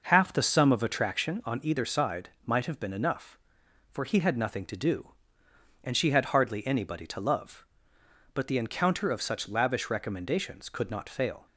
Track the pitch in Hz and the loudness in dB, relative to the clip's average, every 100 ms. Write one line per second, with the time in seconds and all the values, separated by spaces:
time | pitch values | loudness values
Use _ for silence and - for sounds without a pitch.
0 | - 180 190 - - - 143 117 113 - | 6 4 4 0 2 4 6 4 2 0
1 | 104 - - 196 - 117 151 143 113 - | -2 -2 -4 -4 -6 -4 -2 -2 -2 -2
2 | 127 90 - _ - 120 127 151 101 98 | -2 -4 -10 _ 0 0 0 -6 -6 -2
3 | 151 - - - _ _ _ _ _ - | -2 -2 -10 -20 _ _ _ _ _ -8
4 | 131 202 156 123 110 101 92 95 147 - | 2 4 4 0 -2 -4 -6 -2 -2 -2
5 | - _ _ _ _ _ _ _ - 123 | -6 _ _ _ _ _ _ _ -6 0
6 | 160 139 - 139 120 107 131 135 95 87 | 4 4 4 2 2 -2 0 0 0 -8
7 | 80 - 104 143 - - _ _ _ _ | -8 -4 0 0 -2 -20 _ _ _ _
8 | _ _ _ - 131 131 113 - 180 175 | _ _ _ -6 -2 -2 -2 2 2 2
9 | 185 113 - 113 - 107 123 123 - 107 | -2 -2 -4 -4 -2 2 2 0 -2 -4
10 | - 95 90 180 - - - - 117 107 | -4 -6 -2 -2 -2 -12 -14 -6 -4 -4
11 | - - 123 82 - | -8 -4 -4 -4 -18